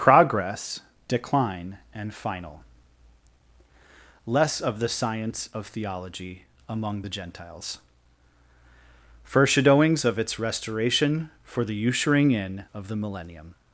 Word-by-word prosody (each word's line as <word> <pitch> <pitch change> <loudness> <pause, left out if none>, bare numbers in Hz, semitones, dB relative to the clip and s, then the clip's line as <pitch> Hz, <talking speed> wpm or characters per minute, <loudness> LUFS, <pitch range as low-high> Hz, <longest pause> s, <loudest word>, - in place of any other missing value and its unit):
PROGRESS, - - +5 0.3
DECLINE, 115 -7 -1 0.2
AND 105 -1 -9
FINAL 95 - -9 1.6
Less 145 +6 +2
OF 120 -5 -3
THE 115 0 -1
SCIENCE 110 -2 -3
OF 110 -2 -9
THEOLOGY 90 -3 -9 0.3
AMONG 105 -2 -5
THE 100 - -10
GENTILES 85 -6 -10 1.5
FORESHADOWINGS 140 +2 +6
OF 115 - +2
ITS 110 - -2
RESTORATION 120 +8 0 0.2
FOR 120 -2 -3
THE 110 - -5
USHERING 140 +6 +3
IN 100 -3 -3
OF 100 -2 -12
THE 110 - -7
MILLENNIUM. 85 -6 -9
110 Hz, 105 wpm, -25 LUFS, 95-125 Hz, 1.6 s, FORESHADOWINGS